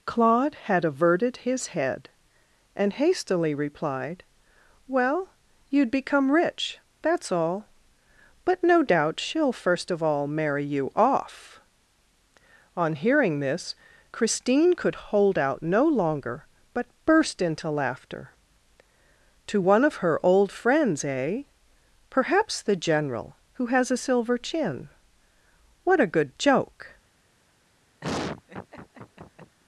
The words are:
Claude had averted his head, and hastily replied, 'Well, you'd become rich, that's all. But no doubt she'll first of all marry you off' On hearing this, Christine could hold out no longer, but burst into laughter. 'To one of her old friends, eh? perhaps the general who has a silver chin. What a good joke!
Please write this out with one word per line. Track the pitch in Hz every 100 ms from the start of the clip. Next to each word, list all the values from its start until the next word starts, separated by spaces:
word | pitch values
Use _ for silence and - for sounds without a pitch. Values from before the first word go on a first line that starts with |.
Claude | - - 226 233 285
had | - - 180
averted | 165 135 170 180 247 -
his | 247 254 -
head, | 175 135 - - _ _ _ _ _ _
and | - 202
hastily | 214 311 370 - 185 160
replied, | 143 147 - 160 131 131 180 - _ _ _ _ _ -
'Well, | 262 247 320 381 _ _ _ _
you'd | 277 254
become | 269 - 285 269
rich, | 302 349 - - - _ _
that's | 311 339 -
all. | 175 160 190 - _ _ _ _ _ _ _
But | - 370
no | 349 339
doubt | 285 175 151 -
she'll | - 320 285
first | - 185 175 -
of | 170
all | 160 147 143
marry | 151 156 143
you | 147 143 135
off' | - 233 262 - - - - _ _ _ _ _ _ _ _ _ _ _ -
On | 165
hearing | 156 202 302 220 147
this, | 139 160 - - - - _
Christine | - 226 - - 269 349
could | 359 185 160 -
hold | 208 202 185
out | 170 -
no | 160 202
longer, | 320 262 165 151 120 123 - _ _
but | 247 240 _
burst | - 320 - -
into | 175 151 160
laughter. | 147 131 131 _ - 135 _ _ _ _ _ _ _ _ _ _ _
'To | - 208
one | 180 208
of | 294 -
her | 175 151
old | 180 185 202
friends, | - 233 294 269 147
eh? | 143 131 139 226 - _ _ _ _ _ _
perhaps | - 247 359 440 -
the | - 190
general | 165 151 147 117 - - _
who | - 240
has | 262 254
a |
silver | 247 - 247 233 247
chin. | - 330 240 165 151 _ _ _ _ _ _ _ _ _
What | - 370
a | 202
good | 160 143 -
joke! | 285 247 - _ - - _ _ _ _ _ _ _ _ _ _ 165 - 185 - _ 185 - - - - - - - - - _